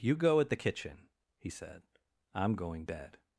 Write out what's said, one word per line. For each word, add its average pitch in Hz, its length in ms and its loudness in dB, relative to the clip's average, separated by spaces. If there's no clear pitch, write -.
"You 123 120 4
go 156 240 4
at 143 100 2
the - 60 2
kitchen," - 560 -4
he - 100 -8
said; 82 340 -14
"I'm 101 220 2
going 82 300 -6
bed." 80 380 -10